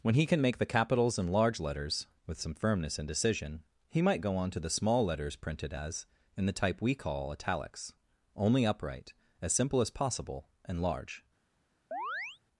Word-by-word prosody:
When 115 +1 +3
he 155 +3 +7
can 170 -1 +4
make 125 -4 +3
the - - +2
capitals 120 -1 +3
and 90 -3 0
large 110 +4 +4
letters, 70 -1 -2 0.2
with - - -8
some 80 -1 -5
firmness 85 -5 0
and 75 - -6
decision, 80 -2 0 0.2
he 165 - +1
might 195 +2 +4
go 100 -2 0
on 90 0 0
to 95 - -5
the 80 -1 -5
small 110 +9 +4
letters 75 -5 -3
'printed' - - -7
as 75 +2 -6 0.3
in 95 - -1
the 100 - +2
type 95 -1 0
we 125 +5 +3
call' 70 - -5
italics,' - - -5 0.5
only 120 +5 +5
upright, 75 - -3 0.3
as - - -2
simple 130 0 +4
as 110 - +1
possible, 110 - -4
and 85 -3 -5
large. 90 -7 -3
100 Hz, 180 wpm, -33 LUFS, 80-120 Hz, 0.5 s, he